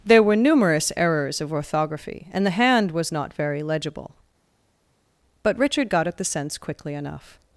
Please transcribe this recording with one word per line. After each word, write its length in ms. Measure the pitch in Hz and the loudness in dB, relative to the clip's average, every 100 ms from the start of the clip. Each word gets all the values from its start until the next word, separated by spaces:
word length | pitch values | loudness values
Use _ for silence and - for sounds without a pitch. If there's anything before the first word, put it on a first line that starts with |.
There 200 | 202 226 | 6 6
were 120 | 208 | 6
numerous 560 | 214 262 311 185 156 - - | 4 4 4 4 2 -2 0
errors 440 | 170 156 139 147 | 0 0 -2 -6
of 120 | 151 | -6
orthography, 720 | 156 147 156 156 151 - - 170 | -6 -2 -2 -2 -6 -12 -14 -8
and 120 | 190 | -2
the 140 | 196 175 | 0 2
hand 320 | 254 240 196 | 4 4 2
was 220 | 160 160 | -2 -4
not 240 | 156 135 | -4 -6
very 260 | - 147 143 | -4 -4 -4
legible; 540 | 151 156 151 - - _ _ _ _ _ _ _ _ _ _ _ _ _ | -4 -4 -4 -10 -16 _ _ _ _ _ _ _ _ _ _ _ _ _
but 160 | 220 208 | -2 2
Richard 320 | 277 - 247 | 0 0 0
got 200 | 175 170 | 0 0
at 80 | - | -4
the 80 | |
sense 320 | - 160 143 - | -6 -4 -6 -8
quickly 360 | - 147 151 | -10 -10 -10
enough. 460 | 143 143 147 - - _ | -8 -10 -12 -18 -20 _